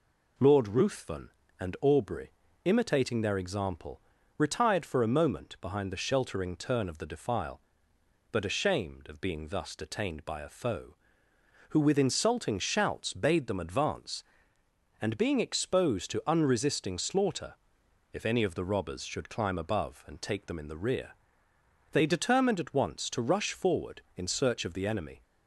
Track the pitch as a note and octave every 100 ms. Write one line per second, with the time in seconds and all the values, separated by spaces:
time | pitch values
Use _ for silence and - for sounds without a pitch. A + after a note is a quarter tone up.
0 | _ _ _ _ C3+ C#3+ G#2+ A2 G3+ -
1 | - D2+ A#1+ _ _ _ F#2 - C#3 C#3+
2 | G2 F2 - _ _ _ E3+ A3+ - D3
3 | B2+ A#2+ G#2+ G2 F2+ G#2 G2 F2 - B1+
4 | _ _ _ - D3 - A#3+ F#3 - C3
5 | A2+ C3+ E3 D#2 - - F#2+ G2+ F#2+ F2+
6 | - C3+ B2 G2 F2+ F2+ - B2 F#2+ D#2
7 | D#2 D#2 - A#2 D2+ B1+ _ _ _ _
8 | _ _ _ A2+ G2 - G3+ F3 D#2+ C2+
9 | - D2+ G2 D#2 D2+ F#2+ D#2 - - -
10 | G2+ D#2 - D2+ C#2+ - A#2+ F2+ B1 _
11 | _ _ _ _ _ _ - D#3 D3 D3
12 | C3 - A3 B3 - G2 - - F#3+ D#2+
13 | - F2+ C3+ E3+ A#2+ F#2+ E2+ G2+ D3 B1+
14 | - - _ _ _ _ _ _ _ _
15 | G#2+ A2 B3 C#4 F3 - - F#3 F3 G2
16 | - G#2+ - E3 D3 A#2+ C3+ - G#2 F2+
17 | - F3+ G3 - - - _ _ _ _
18 | _ E2+ A2 A#2+ G#2 F2+ F2+ G2+ D2+ C2+
19 | - - D#2 - G2+ F2+ E2 G#2 C#2+ C#2
20 | - D2+ - G2 - E2+ D2+ D#2 G#2+ G#2+
21 | B1 - _ _ _ _ _ _ _ D3
22 | D3+ E3+ - B3+ B3+ F#3+ C#3 C#3 G2 C#2
23 | - - A#2 F#3+ - - F#3 C3 C#2 -
24 | _ - F2+ - C3 A#2 G2 F2+ G2 A2
25 | D2 C2+ _ _